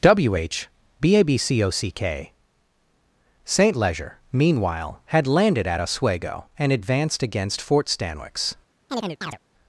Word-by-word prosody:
W 130 - +6
H 80 -3 -3 0.3
BABCOCK. 135 - +2 1.2
Saint 200 +2 +4
Leger, 85 -3 -3
meanwhile, 105 - 0
had 160 -1 +3
landed 175 - +3
at 85 -1 -2
Oswego 85 - -2
and 140 -2 +2
advanced 135 +7 0
against 100 -4 -2
Fort 145 0 +1
Stanwix. - - -3
130 Hz, 95 wpm, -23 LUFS, 95-155 Hz, 1.2 s, W